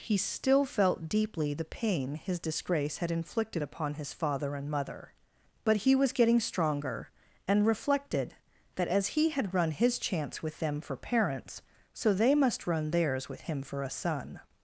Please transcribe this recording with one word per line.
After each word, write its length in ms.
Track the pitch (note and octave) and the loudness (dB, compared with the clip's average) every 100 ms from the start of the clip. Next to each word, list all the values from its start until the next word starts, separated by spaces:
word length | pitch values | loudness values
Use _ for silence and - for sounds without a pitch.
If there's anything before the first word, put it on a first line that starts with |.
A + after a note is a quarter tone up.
He 140 | - G3+ | 0 0
still 480 | - - C4 C4+ | 0 -2 4 4
felt 420 | C#4 - F#3+ - D#3+ | 4 2 2 2 -2
deeply 460 | G#3+ G#3+ E3+ D3 | 0 0 -2 -2
the 100 | D3 | -2
pain 520 | D#3+ - A3 E3+ C3 | -6 -4 -2 -2 -2
his 240 | D3+ - F3 | -6 -4 -4
disgrace 580 | D#3+ - - E3 D3 - | -4 -6 0 0 0 -4
had 140 | E3+ | -2
inflicted 500 | E3+ D#3+ - A3 D#3+ | -2 -2 -4 -2 -4
upon 360 | D3 - D3 D3 | -6 -4 -6 -4
his 180 | C#3+ | -10
father 420 | - D3+ C#3 C#3+ C#3+ | -4 -2 0 -2 -4
and 140 | C#3+ | -4
mother, 420 | D3 C#3 F2 - _ _ _ _ _ - | -2 -4 -8 -14 _ _ _ _ _ 0
but 100 | G#3+ | 4
he 180 | C4 | 4
was 200 | C4 C4+ | 4 4
getting 260 | - A3+ A#3 | 4 4 4
stronger, 720 | - - D#3 D3 D3 A#2+ - _ _ _ - | 2 0 2 2 -2 -6 -10 _ _ _ 2
and 200 | G#3 G#3 | 4 4
reflected 680 | A3 - C#4+ C#4 C#3+ B2 - _ _ _ - | 2 0 0 0 -2 -2 -8 _ _ _ -4
that 120 | F3+ | 0
as 200 | G3+ G3 | 2 0
he 200 | - D#4 | 0 0
had 260 | D4 G3+ | 0 0
run 180 | F3+ D#3+ | 0 0
his 260 | D3 A#3+ A#3+ | 2 0 0
chance 440 | - E3 C#3+ - | -4 -4 -4 -6
with 180 | D#3 - | -8 -4
them 200 | D#3 D3 | -2 -2
for 160 | - C3 | -6 -10
parents, 640 | - A#3+ F3 C3+ - - _ _ _ | -2 0 2 -2 -8 -16 _ _ _
so 220 | - A3 | 0 0
they 200 | F#3+ A#3 | 4 4
must 320 | D4 C4 - - | 4 2 0 -2
run 260 | D#3+ D3+ | 0 0
theirs 360 | E3+ D#3+ C3 - | 0 2 -2 -4
with 140 | C3+ | -8
him 200 | - C#3+ | -4 -4
for 200 | C3+ C#3 | -4 -6
a 80 | C3+ | -6
son. 500 | - F3 D3 C#3 - - _ | -4 -4 -4 -6 -12 -16 _